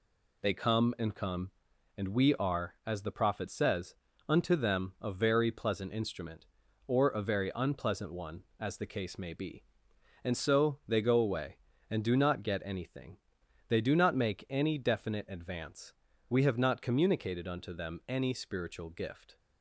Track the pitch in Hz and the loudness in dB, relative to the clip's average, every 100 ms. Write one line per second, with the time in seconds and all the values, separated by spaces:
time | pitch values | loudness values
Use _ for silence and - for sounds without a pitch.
0 | _ _ _ _ 104 92 117 113 120 - | _ _ _ _ -2 0 2 4 2 2
1 | 110 - 98 90 92 _ _ _ _ - | -4 -2 -4 -4 -6 _ _ _ _ -8
2 | 95 110 135 139 98 87 87 _ - 107 | -2 2 2 2 0 0 -4 _ -6 -4
3 | 104 - 107 - 90 - 143 90 90 _ | -6 0 0 0 -8 0 0 0 -4 _
4 | _ _ - 151 - 175 113 95 92 _ | _ _ 2 2 4 2 2 0 -2 _
5 | 110 92 110 113 117 110 113 95 95 104 | -8 0 2 4 2 0 -4 -4 -6 -6
6 | 107 - 85 82 - _ _ _ - 127 | -6 -6 -10 -12 -20 _ _ _ -2 2
7 | 139 107 101 101 95 - 135 143 113 98 | 2 2 0 0 0 -2 -2 0 -2 -2
8 | 92 87 82 87 - _ 107 - 104 104 | -4 -8 -8 -12 -16 _ -8 -6 -8 -6
9 | 92 - 87 80 95 - _ _ _ _ | -8 -8 -10 -6 -8 -10 _ _ _ _
10 | _ _ 127 123 - 139 151 135 - 113 | _ _ -2 -2 2 4 4 -2 0 2
11 | 110 120 110 85 71 - _ _ _ 110 | 4 4 4 0 -4 -12 _ _ _ -2
12 | 107 127 143 139 104 98 98 95 82 - | 2 4 4 2 -2 -4 -4 -6 -6 -14
13 | 65 95 _ _ _ _ _ 117 113 160 | -16 -20 _ _ _ _ _ 2 4 4
14 | 180 131 113 98 - 135 156 151 123 110 | 4 4 0 0 -4 0 0 0 0 0
15 | - 107 98 92 85 87 76 - - _ | 0 -4 -4 -10 -8 -8 -8 -14 -20 _
16 | _ _ _ 127 139 117 127 120 - 123 | _ _ _ 2 4 4 2 2 0 2
17 | 185 175 98 90 87 90 92 85 82 85 | 4 2 -2 -4 -4 -6 -6 -6 -6 -6
18 | - 131 131 127 - 95 85 - 82 85 | -6 -2 -2 -2 -6 -6 -6 -8 -10 -8
19 | 76 - - _ _ _ | -8 -8 -20 _ _ _